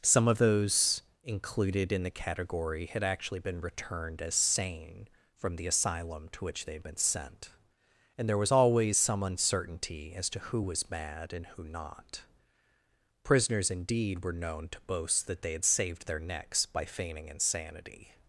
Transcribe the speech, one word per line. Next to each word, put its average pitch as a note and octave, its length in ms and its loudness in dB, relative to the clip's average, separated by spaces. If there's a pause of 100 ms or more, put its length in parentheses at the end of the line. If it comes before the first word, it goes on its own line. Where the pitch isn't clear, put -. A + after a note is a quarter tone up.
Some A#2 240 8
of A#2 120 6
those G#2 640 4 (220)
included G2 640 0
in F#2 140 2
the F2+ 60 -2
category E2 760 -4
had G#2 160 -4
actually F#2+ 380 -2
been F2 200 -4
returned D#2+ 600 -6
as E2 120 -4
sane F2+ 760 0 (260)
from F2+ 220 -4
the E2+ 100 -6
asylum E2+ 680 -2
to - 120 -8
which D#2+ 200 -6
they D#2+ 80 -8
had D#2 120 -10
been D#2 120 -12
sent, - 520 -2 (680)
and A2+ 120 0
there G#2 80 4
was G#2 160 4
always A#2 440 8
some G2+ 280 4
uncertainty E2+ 920 -2
as - 140 -4
to G2 100 -6
who A2+ 220 -2
was F#2 320 -2
mad D#2 420 -8
and E2+ 140 -8
who - 160 -14
not. D#2 600 -12 (1000)
Prisoners A2+ 480 4
indeed F#2+ 540 -2
were F2 80 -2
known D#2+ 360 -6
to - 120 -12
boast - 460 -2
that - 160 -6
they E2 100 -4
had D#2+ 120 -4
saved - 420 0
their D#2+ 120 -2
necks E2 460 -2
by - 180 -4
feigning D#2+ 460 -8
insanity. - 840 -6 (140)